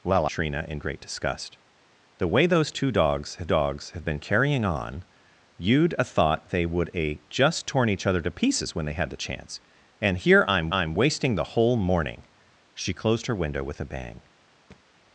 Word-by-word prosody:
"Well, -, -, +2 dB
Trina 80 Hz, -1 st, -3 dB
in 75 Hz, -, -7 dB
great 75 Hz, -, -7 dB
disgust. -, -, -6 dB, 0.6 s
"The -, -, 0 dB
way 170 Hz, -, +5 dB
those 165 Hz, -5 st, +3 dB
two 135 Hz, -1 st, -1 dB
dogs 75 Hz, -, +1 dB
have -, -, -10 dB
dogs 70 Hz, 0 st, -1 dB
have -, -, -12 dB
been 75 Hz, -3 st, -3 dB
carrying 130 Hz, -, +2 dB
on 85 Hz, -9 st, -4 dB, 0.5 s
you'd 135 Hz, -, +3 dB
'a' 125 Hz, -, +3 dB
thought 80 Hz, -9 st, +1 dB
they 90 Hz, -3 st, 0 dB
would 85 Hz, -1 st, -2 dB
'a' 75 Hz, -4 st, -3 dB
just 150 Hz, +7 st, +2 dB
torn 130 Hz, -5 st, +2 dB
each 95 Hz, -5 st, -1 dB
other 95 Hz, -3 st, +2 dB
to -, -, -3 dB
pieces 260 Hz, -, 0 dB
when 85 Hz, -3 st, -3 dB
they 75 Hz, -, -4 dB
had -, -, -3 dB
the -, -, -12 dB
chance, -, -, -8 dB, 0.4 s
and 100 Hz, -4 st, +2 dB
here 190 Hz, -, +7 dB
I'm 85 Hz, -5 st, +2 dB
I'm 85 Hz, -4 st, 0 dB
wasting 145 Hz, 0 st, +2 dB
the -, -, -4 dB
whole 120 Hz, +1 st, +4 dB
morning" 90 Hz, -6 st, -1 dB, 0.5 s
she -, -, -3 dB
closed 115 Hz, +1 st, -1 dB
her 120 Hz, -, -1 dB
window 75 Hz, -7 st, -3 dB
with 75 Hz, +2 st, -9 dB
a -, -, -6 dB
bang. 65 Hz, -3 st, -12 dB
95 Hz, 190 wpm, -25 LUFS, 80-125 Hz, 0.6 s, here